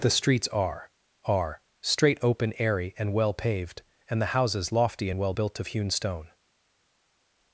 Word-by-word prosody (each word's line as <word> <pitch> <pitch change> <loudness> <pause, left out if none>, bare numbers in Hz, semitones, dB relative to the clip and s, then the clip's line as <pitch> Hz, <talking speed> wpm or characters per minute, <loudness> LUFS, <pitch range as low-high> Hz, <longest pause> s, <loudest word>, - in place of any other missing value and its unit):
The - - +4
streets 125 -6 +4
are - - -3 0.4
are - - 0 0.2
straight, 145 -2 +4
open, 115 -2 +1
airy, 100 -6 0
and 105 -2 -2
well 105 -2 +2
paved; 90 -6 -4 0.3
and 115 - 0
the 110 - 0
houses 110 -8 +1
lofty 115 -4 +1
and 95 0 -4
well 95 -1 0
built 105 +2 -3
of - - -5
hewn 105 -3 -3
stone. 85 -3 -2
105 Hz, 160 wpm, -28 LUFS, 95-115 Hz, 0.4 s, The